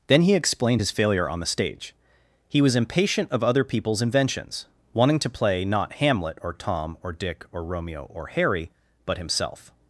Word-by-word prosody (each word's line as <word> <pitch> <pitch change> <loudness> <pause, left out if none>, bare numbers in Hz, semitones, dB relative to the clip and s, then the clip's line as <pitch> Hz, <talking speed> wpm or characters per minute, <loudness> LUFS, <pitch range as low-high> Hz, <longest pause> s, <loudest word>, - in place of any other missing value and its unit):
Then 140 +5 +8
he 195 +3 +6
explained 125 - +3
his 100 -3 +1
failure 105 -4 +1
on 85 - -6
the 85 - -7
stage. - - -3 0.5
He 145 - +3
was 135 -3 +5
impatient 175 - +1
of - - -1
other 130 +2 +4
people's 110 -1 -2
inventions, 130 +3 0 0.3
wanting 130 +7 +4
to 135 - 0
play 95 -5 0
not 100 -1 -1
Hamlet 115 - 0
or - - -6
Tom 80 +1 -5
or 90 - -7
Dick 85 0 -7
or 85 -2 -8
Romeo 85 -4 -8
or - - -11
Harry, 80 - 0 0.3
but - - -3
himself. - - -3
110 Hz, 180 wpm, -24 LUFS, 90-135 Hz, 0.5 s, Then